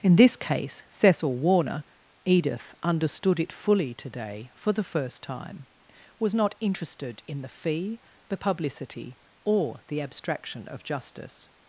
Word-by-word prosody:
In 185 -3 +9
this 245 +6 +11
case - - -3
Cecil 165 -9 +5
Warner 155 0 +3 0.4
(Edith 180 -5 +2
understood 170 +2 +2
it 165 - -1
fully 195 - +2
today 110 -1 -9
for 210 - 0
the 215 +1 0
first 145 -8 -4
time) - - -10 0.5
was 215 -3 +1
not 210 -2 +2
interested 170 - -3
in 140 -4 -7
the 130 - -10
fee, 175 - -4 0.3
the 195 - -2
publicity, 145 -8 -4 0.3
or 210 -6 +1
the 150 0 -3
abstraction 140 -3 -5
of - - -12
justice. - - -7
170 Hz, 140 wpm, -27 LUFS, 140-195 Hz, 0.5 s, this